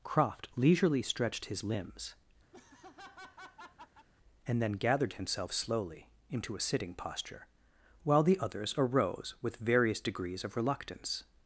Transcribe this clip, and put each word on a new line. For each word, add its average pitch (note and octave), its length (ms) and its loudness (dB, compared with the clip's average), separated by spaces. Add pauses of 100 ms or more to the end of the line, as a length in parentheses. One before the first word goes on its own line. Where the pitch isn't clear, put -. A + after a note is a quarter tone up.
Croft - 520 0
leisurely D3+ 480 6
stretched - 420 -2
his - 180 -6
limbs, G2+ 520 -6 (2250)
and A#2+ 140 0
then A2 120 0
gathered A#2 420 0
himself F#2 380 -6
slowly G#2 580 -4 (180)
into A2+ 280 -6
a - 60 -6
sitting F#2 340 -4
posture, - 520 -10 (560)
while D3 200 6
the F#3 160 6
others G#2+ 380 -4
arose B2 640 0
with A#2 160 -4
various A#2 440 4
degrees F#2+ 440 -4
of G#2 120 -6
reluctance. - 680 -4 (200)